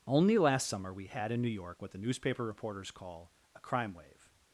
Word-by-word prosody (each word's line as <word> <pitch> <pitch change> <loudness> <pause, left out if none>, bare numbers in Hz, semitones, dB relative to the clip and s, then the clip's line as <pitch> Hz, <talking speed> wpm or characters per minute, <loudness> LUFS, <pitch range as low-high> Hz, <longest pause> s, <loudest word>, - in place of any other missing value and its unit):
Only 170 - +7
last 135 - +5
summer 95 -4 -5
we 95 0 -11
had 105 +4 -4
in 120 0 0
New 120 - +1
York 95 -6 -6
what 100 - -10
the - - -14
newspaper 125 +4 -2
reporters 105 -4 -7
call 85 -3 -15 0.2
a - - -19
"crime 120 -6 -2
wave." 85 - -22
105 Hz, 210 wpm, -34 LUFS, 95-125 Hz, 0.2 s, Only